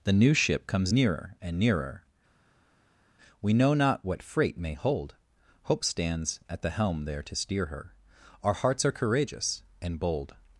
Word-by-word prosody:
The 100 - +2
new 115 +9 +8
ship 155 - +3
comes 95 +1 0
nearer 120 -4 +2
and 85 -1 -6
nearer, 115 0 +1 1.4
We 105 +1 +1
know 130 +5 +6
not 140 -7 +3
what 90 -2 -4
freight - - 0
may 80 -3 -6
hold; 70 -2 -2 0.5
Hope - - 0
stands 85 -2 -1
at - - -9
the - - -1
helm 85 -9 -1
there 75 -1 -6
to - - -13
steer 95 -2 -2
her, 75 -1 -13 0.5
Our 105 0 +2
hearts 130 +1 +1
are 140 - +5
courageous 130 +3 -1 0.2
and 85 -2 -6
bold. 80 -5 -3
95 Hz, 165 wpm, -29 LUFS, 85-120 Hz, 1.4 s, new